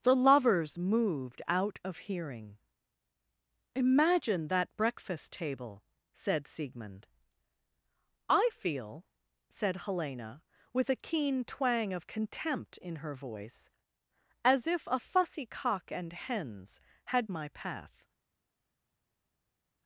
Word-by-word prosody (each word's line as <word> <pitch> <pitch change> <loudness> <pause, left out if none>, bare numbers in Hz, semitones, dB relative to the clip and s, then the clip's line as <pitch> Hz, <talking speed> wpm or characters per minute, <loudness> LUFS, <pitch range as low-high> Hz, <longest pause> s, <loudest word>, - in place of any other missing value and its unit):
The 255 +1 +8
lovers 250 - +6
moved 180 - 0
out 185 +4 +1
of 190 +2 -8
hearing. 125 - -6 1.2
"Imagine 260 - +4
that 180 +1 +1
breakfast 215 -6 -2
table!" 125 - -6 0.3
said 145 -2 -1
Siegmund. 115 -9 -9 1.2
"I 485 - +6
feel," 150 - -5 0.5
said 190 -4 -2
Helena, 145 - -5 0.3
with 255 +1 +1
a 265 - 0
keen 285 -5 0
twang 235 -6 0
of 180 -2 -5
contempt 235 +7 -4
in 165 -4 -9
her 150 -2 -5
voice, 115 -4 -11 0.7
"as 255 +2 +6
if 340 0 0
a 255 +1 +1
fussy 340 -3 +1
cock 195 -3 -2
and 170 -1 -6
hens 140 - -6 0.3
had 245 -4 +2
my 160 -5 -5
path." - - -10
185 Hz, 105 wpm, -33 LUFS, -, 1.2 s, The